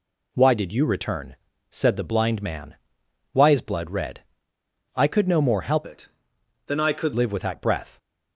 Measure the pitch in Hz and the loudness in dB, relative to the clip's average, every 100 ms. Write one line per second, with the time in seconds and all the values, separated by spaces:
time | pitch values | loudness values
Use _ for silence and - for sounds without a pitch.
0 | _ _ _ 123 131 113 92 107 147 95 | _ _ _ 4 4 4 0 0 0 0
1 | - 82 69 - _ _ _ - 127 98 | -2 -6 -8 -16 _ _ _ 0 0 0
2 | 80 110 113 110 98 78 73 - _ _ | -2 0 0 -2 -4 -8 -12 -20 _ _
3 | _ _ _ 127 147 139 - 90 85 95 | _ _ _ 4 4 4 0 -4 -4 -4
4 | 71 - _ _ _ _ _ _ _ - | -6 -10 _ _ _ _ _ _ _ -2
5 | 147 - 180 170 139 104 95 151 82 76 | 0 2 2 2 2 0 0 -4 -4 -18
6 | - _ _ _ _ _ - 147 156 151 | -20 _ _ _ _ _ -6 -2 0 0
7 | 156 120 120 98 98 85 117 78 - - | -2 0 -2 -2 -4 -4 -2 -2 -4 -20
8 | _ _ _ | _ _ _